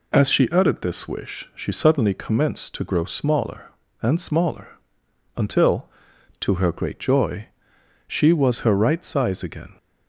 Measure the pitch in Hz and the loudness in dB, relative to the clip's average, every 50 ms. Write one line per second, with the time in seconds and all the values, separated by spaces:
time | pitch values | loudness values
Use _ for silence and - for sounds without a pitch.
0 | _ _ - 139 143 - - - 131 - - 180 190 165 117 - - 90 85 - | _ _ 2 2 4 4 4 2 2 2 2 2 2 2 0 -2 -4 -4 -4 -4
1 | - - 58 - - - - - - _ _ - - - 98 - - 151 160 - | -6 -6 -8 -8 -8 -12 -14 -14 -16 _ _ -8 -6 -6 -4 2 2 2 4 4
2 | 117 101 95 - - - 110 117 151 139 101 - - - - - 98 - 98 85 | 2 0 0 -2 -2 -2 0 0 0 -2 -2 -6 -10 -10 -8 -8 -4 -2 0 -2
3 | 82 - - - - 147 151 139 - - - - - - _ _ _ _ _ _ | -2 -2 -6 -4 -2 0 0 0 -2 -4 -10 -14 -18 -20 _ _ _ _ _ _
4 | - 113 151 175 - - 143 160 175 156 - - - - - _ _ _ _ _ | -2 0 0 0 -2 -2 0 0 0 0 -4 -8 -14 -20 -20 _ _ _ _ _
5 | _ _ _ _ _ _ _ - 107 104 - 170 170 123 87 113 - _ _ _ | _ _ _ _ _ _ _ -4 -4 0 2 2 4 4 2 0 -4 _ _ _
6 | _ _ _ _ _ _ _ _ - - 95 85 92 87 82 - - 76 76 _ | _ _ _ _ _ _ _ _ 0 0 2 2 2 0 0 0 -4 -4 -4 _
7 | - - 131 143 110 82 82 98 107 _ _ _ _ _ _ _ _ _ _ _ | 0 2 2 2 2 0 -4 -8 -10 _ _ _ _ _ _ _ _ _ _ _
8 | _ _ - - 147 156 175 156 139 127 120 - - 117 101 98 107 127 160 170 | _ _ -2 2 4 4 4 4 2 2 2 2 2 2 4 4 4 2 0 -2
9 | - - - 143 127 104 95 - - 80 - 78 69 - - _ _ _ _ _ | -4 -4 -2 0 0 0 -2 -4 -6 -8 -10 -12 -14 -16 -20 _ _ _ _ _
10 | _ | _